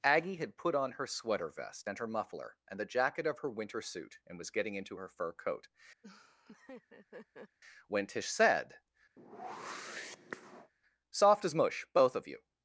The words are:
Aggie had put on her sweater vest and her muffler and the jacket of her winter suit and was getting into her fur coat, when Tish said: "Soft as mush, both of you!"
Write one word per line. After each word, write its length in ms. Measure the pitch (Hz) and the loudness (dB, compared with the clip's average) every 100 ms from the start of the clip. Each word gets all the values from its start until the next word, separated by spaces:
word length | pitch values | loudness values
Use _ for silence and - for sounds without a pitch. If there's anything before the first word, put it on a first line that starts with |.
Aggie 340 | 139 151 170 180 | 6 4 2 -6
had 200 | 123 - | -8 -4
put 180 | 170 | 0
on 180 | 143 131 | 0 -2
her 140 | - 131 | -4 -8
sweater 440 | - 117 101 82 | -6 0 0 -2
vest 400 | 71 57 - - | -8 -12 -10 -10
and 100 | 98 | -6
her 80 | 113 | -4
muffler 500 | 110 104 80 58 - _ | -4 -6 -10 -12 -16 _
and 100 | 98 | -8
the 60 | |
jacket 420 | 101 123 131 - 156 | -4 0 0 0 -4
of 140 | 143 | -4
her 100 | 147 | -6
winter 300 | 107 107 92 | -6 -8 -8
suit 400 | - 90 64 - _ | -8 -12 -12 -18 _
and 120 | 87 | -14
was 120 | 82 | -6
getting 240 | 107 104 | -4 -4
into 220 | 101 92 | -6 -10
her 140 | 104 92 | -12 -12
fur 240 | - 85 | -6 -6
coat, 360 | - - - - _ - - 196 - - _ _ 214 - 254 _ - - 196 - - 208 _ - - _ | -4 -6 -6 -10 _ -20 -20 -20 -20 -20 _ _ -20 -18 -20 _ -20 -20 -20 -18 -20 -20 _ -20 -20 _
when 180 | - | -2
Tish 240 | 98 113 - | 0 -4 -4
said: 520 | - 220 85 64 - _ _ _ - - - - - - - - - - - - - - - - _ _ _ _ | 4 6 6 -2 -14 _ _ _ -20 -20 -14 -12 -12 -12 -12 -12 -12 -12 -16 -14 -14 -14 -20 -20 _ _ _ _
"Soft 360 | - 202 208 185 | 6 8 8 4
as 80 | |
mush, 320 | 156 143 - - | 4 2 2 0
both 200 | - 127 | 6 6
of 120 | - 76 | 4 -8
you!" 160 | 67 _ _ | -16 _ _